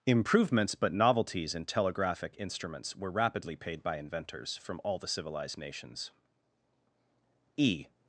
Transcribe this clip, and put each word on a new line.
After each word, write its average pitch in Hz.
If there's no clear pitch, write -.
Improvements 120
but 90
novelties 104
in 82
telegraphic 92
instruments 82
were 95
rapidly 92
paid 82
by 82
inventors 73
from -
all 98
the -
civilized 76
nations 71
e. 113